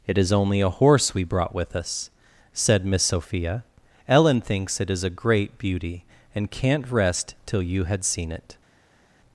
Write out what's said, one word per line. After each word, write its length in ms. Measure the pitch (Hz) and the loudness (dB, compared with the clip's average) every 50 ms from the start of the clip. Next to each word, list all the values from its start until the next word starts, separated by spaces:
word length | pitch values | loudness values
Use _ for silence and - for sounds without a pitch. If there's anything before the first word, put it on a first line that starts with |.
| _ | _
"It 100 | - 95 | 0 2
is 140 | 98 95 90 | 2 2 4
only 300 | 104 101 101 98 101 101 | 4 2 2 2 2 2
a 80 | 98 92 | 0 0
horse 440 | 87 - 135 143 147 131 - - - | 2 4 6 6 6 6 4 0 -2
we 100 | 98 92 | -4 -4
brought 300 | 85 101 92 87 - - | -2 -2 -2 -2 -2 -4
with 220 | 90 85 - - | -6 -6 -4 -4
us," 340 | 90 82 - - - - - _ _ _ _ _ _ _ _ _ | -8 -6 -6 -8 -10 -10 -12 _ _ _ _ _ _ _ _ _
said 320 | - - - 110 98 92 | -2 2 2 2 2 2
Miss 180 | 98 98 92 - | 0 0 0 0
Sophia. 600 | - - 87 - - - 90 85 82 92 120 - _ _ _ _ _ _ _ _ | 0 -2 -4 -4 -4 -6 -4 -4 -4 -6 -6 -8 _ _ _ _ _ _ _ _
"Ellen 340 | - 131 147 165 160 131 117 | 4 4 6 6 6 4 2
thinks 400 | - - 107 95 95 92 - - | 0 -2 -4 -4 -2 -4 -4 -4
it 80 | 101 92 | -2 -2
is 140 | 95 87 92 | -2 -2 -2
a 60 | 92 | -6
great 480 | 87 - - 117 113 104 101 - - | -6 -4 0 0 2 2 0 -4 -8
beauty, 460 | _ - 98 92 87 85 85 85 87 _ _ - - _ _ _ | _ -4 -4 -4 -2 -4 -8 -10 -10 _ _ -20 -20 _ _ _
and 180 | 104 104 101 | -6 -6 -6
can't 360 | - - - 131 143 156 127 | -6 -2 0 0 0 0 -2
rest 480 | 123 123 113 98 90 87 - - - - _ _ | -2 0 2 2 2 0 -2 -6 -8 -14 _ _
till 160 | - - 101 | -4 -2 -2
you 220 | 90 87 92 95 92 | -2 0 -2 -2 -2
had 180 | 82 104 95 92 | -2 -2 -2 -2
seen 280 | - - - 85 80 | -4 -4 -4 -6 -6
it." 240 | 82 - _ - - _ _ _ _ _ _ _ _ _ _ _ _ _ _ _ | -8 -10 _ -18 -20 _ _ _ _ _ _ _ _ _ _ _ _ _ _ _